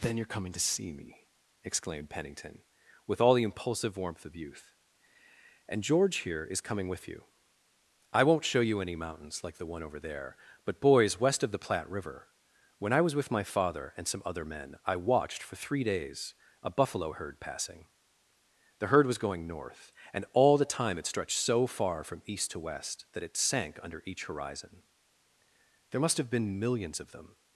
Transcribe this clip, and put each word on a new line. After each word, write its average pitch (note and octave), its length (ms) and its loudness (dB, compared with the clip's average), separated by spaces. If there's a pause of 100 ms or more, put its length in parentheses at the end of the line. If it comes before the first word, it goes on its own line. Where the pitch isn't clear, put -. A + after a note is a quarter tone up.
"Then A#2 160 0
you're A2 200 -4
coming F#2 140 -4
to F2 80 -8
see - 320 -2
me!" - 360 -16 (360)
exclaimed D2+ 460 -4
Pennington, D#2 540 -12 (420)
with G#2 160 0
all B2 140 10
the A#2+ 100 4
impulsive G#2+ 520 -4
warmth F2 280 -6
of D#2 100 -14
youth. D2+ 380 -14 (920)
"And G#2 160 -4
George F3 340 4
here D#2+ 260 -4
is F#2 160 -4
coming G2+ 280 -2
with F#2 200 -6
you. - 180 -12 (840)
I A#2 120 6
won't D#3 220 6
show B2+ 160 4
you A2 200 2
any F2+ 140 -4
mountains D#2+ 480 -8
like E2+ 140 -10
the F2+ 80 -8
one E2 180 -8
over D2+ 160 -10
there, D2 400 -10 (260)
but - 140 -4
boys, A#2+ 400 8
west C3 240 4
of A#2 80 -2
the G2+ 80 -4
Platte F2 280 -2
River, E2+ 440 -8 (480)
when G#2 120 0
I C3+ 80 6
was E3+ 140 2
with C#3+ 160 -2
my G#2+ 140 2
father E2 520 -2
and F2+ 120 -6
some G2+ 180 -4
other F2 180 -4
men D2+ 420 -10
I F#2+ 100 2
watched F#2+ 480 0
for - 120 -14
three C#3 280 -4
days E2+ 500 -2 (300)
a - 80 -4
buffalo F2 420 0
herd C#2+ 260 -10
passing. D#2+ 480 -8 (920)
The G#2 80 0
herd C#3+ 180 10
was B2 140 0
going F2+ 260 -2
north D#2 480 -10 (200)
and - 200 -4
all C#3+ 240 8
the C#3+ 80 4
time A2 320 -2
it D#2+ 80 -8
stretched - 320 -4
so B2 300 2
far F2 360 -2
from E2 220 -12
east G#2 260 -6
to F#2 80 -8
west D#2 520 -8
that E2+ 120 -8
it E2 140 -8
sank F2 460 -2
under E2 200 -12
each - 220 -8
horizon. C#2+ 560 -10 (1120)
There C3 100 0
must D#3+ 160 2
have B2+ 140 -2
been A2 260 0
millions G#2 420 -2
of - 120 -12
them. - 260 -20 (180)